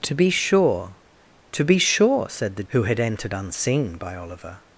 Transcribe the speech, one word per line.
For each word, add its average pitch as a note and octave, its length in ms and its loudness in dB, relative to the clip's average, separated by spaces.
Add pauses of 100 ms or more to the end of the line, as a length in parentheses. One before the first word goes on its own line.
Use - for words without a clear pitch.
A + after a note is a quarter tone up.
"To D3 120 -4
be F3+ 140 4
sure, A2 640 2 (560)
to - 120 -2
be F3+ 140 6
sure!" A#3+ 520 2
said G2 260 -6
the G2+ 140 -8
Who B2 140 2
had A2 160 0
entered A2 340 -4
unseen G2 640 -4
by F2+ 180 -10
Oliver. F2 460 -14 (160)